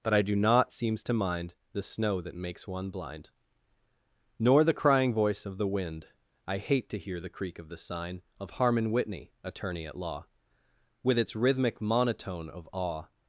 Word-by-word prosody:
But 110 - +1
I 105 - +7
do 100 +1 0
not 115 +5 +5
seems 110 -2 -1
to 120 - -1
mind 90 -5 -1 0.2
The 100 - -3
snow 105 -3 0
that 90 - -10
makes 90 +1 -8
one 95 0 -5
blind, - - -9 1.1
Nor 130 +6 +8
the 165 +1 +4
crying 135 -5 +5
voice 105 -2 +1
of 95 -1 -8
the 105 - +1
wind 85 -5 -4 0.4
I 95 - -1
hate 130 +6 0
to 105 - -3
hear 95 -3 -6
the 90 +2 -9
creak 95 -3 -7
of 80 -2 -13
the 85 - -10
sign 85 +2 -7 0.2
Of 100 -3 -9
Harmon 120 -3 +2
Whitney, 110 -5 -2
attorney 90 -4 -6
at 75 - -11
law: - - -6 0.8
With 125 -1 +4
its 115 - 0
rhythmic 125 +1 +2
monotone 105 -7 0
of 85 -2 -13
awe. 90 -4 -4
100 Hz, 185 wpm, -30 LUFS, 90-115 Hz, 1.1 s, Nor